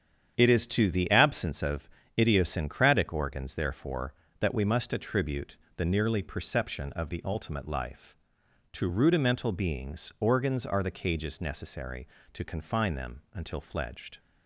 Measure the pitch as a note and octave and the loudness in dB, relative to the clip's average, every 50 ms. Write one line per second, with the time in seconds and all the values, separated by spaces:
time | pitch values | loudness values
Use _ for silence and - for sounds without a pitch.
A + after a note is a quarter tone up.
0 | _ _ _ _ _ _ _ - A#2+ A#2+ A#2+ A2+ - - - - A2 F#2 E2 F#2 | _ _ _ _ _ _ _ 4 6 8 8 6 4 0 2 4 4 4 4 2
1 | F2+ - G2+ A2+ C#3 D3+ - - - E2 C#2+ - - D2 D2 D2 - - - - | 2 4 6 6 6 6 4 0 -2 -2 -2 -2 -2 -2 -2 -2 -6 -14 -20 -20
2 | _ _ _ - A2+ A#2 G#2+ F#2+ F2+ - - - D2+ D2 - - B2+ C#3 C#3+ G#2 | _ _ _ 2 4 6 6 6 4 4 0 -2 -2 -4 0 2 4 4 6 4
3 | E2+ - E2+ D#2 D2 C#2 - C#2 C2+ C2+ - - D#2 C#2 C2+ - - C#2 C2 B1+ | 2 0 -2 -2 -2 -2 -4 -6 -8 -6 -4 -2 -2 -2 -4 -6 -8 -6 -4 -4
4 | C2 C2+ - _ _ _ _ _ G#2+ G2+ - A2 G2+ G2+ A2+ A#2+ - - - - | -4 -6 -8 _ _ _ _ _ -2 0 0 2 0 2 2 0 0 -2 -4 -6
5 | - - - G#2 E2 D2+ C#2+ C#2+ - - - _ _ _ _ - F2 E2+ F#2 G2+ | -6 -2 -2 0 0 0 -4 -6 -6 -10 -16 _ _ _ _ -2 0 2 2 2
6 | G#2+ A2+ A2+ G#2 F#2+ - - G#2+ - - - A#2+ A2 - - - C#2+ C2+ - - | 2 2 0 -2 -2 -4 -8 -8 -6 -2 -2 -2 -2 -2 -6 -8 -8 -6 -4 -6
7 | E2 D2 E2+ E2 - F#2+ G2+ A2 - - D2+ C#2+ C2 D2 D2+ C2+ B1 B1 - - | -4 -4 -6 -6 -4 -4 -4 -4 -4 -6 -8 -8 -6 -4 -4 -4 -4 -6 -10 -16
8 | - - - _ _ _ _ _ _ _ _ _ _ _ - - - F2+ E2+ G2+ | -20 -20 -20 _ _ _ _ _ _ _ _ _ _ _ -6 -4 -2 0 2 4
9 | C3+ E3 E3+ E3 C3+ B2 B2 - - A#2+ F#2+ F#2 G2 E2+ D2 B1 C2 C2+ - - | 4 4 4 4 2 2 0 0 -2 -4 -2 0 -2 -2 -2 -4 -6 -8 -8 -8
10 | - - - _ G#2+ A2 B2 B2+ B2+ C#3 C3 B2+ - - - G2+ F2+ F#2 - - | -10 -12 -6 _ 2 2 2 2 2 0 -2 -2 -2 0 0 0 0 -2 -4 -2
11 | - F#2 E2 D2+ D#2 D2+ - - F2 D2 C#2 - - - - D2+ C2 B1+ C2 B1+ | -2 0 0 0 -2 -6 -6 -4 -6 -4 -4 -6 -8 -8 -8 -8 -8 -8 -8 -10
12 | C2 - - - - - - - E2+ - - E2 D#2 - - A2+ A2 G2 D#2 C2+ | -12 -14 -20 -20 -20 -18 -10 -10 -8 -6 -6 -8 -4 -2 0 0 0 0 0 -2
13 | B1+ B1 A#1+ C#2 _ _ - G2 D#2 - - D2+ - - - D#2+ C2 A1+ - - | -6 -8 -10 -14 _ _ -10 -8 -8 -6 -6 -8 -8 -6 -6 -4 -4 -4 -8 -14
14 | - - - - _ _ _ _ _ | -16 -16 -18 -18 _ _ _ _ _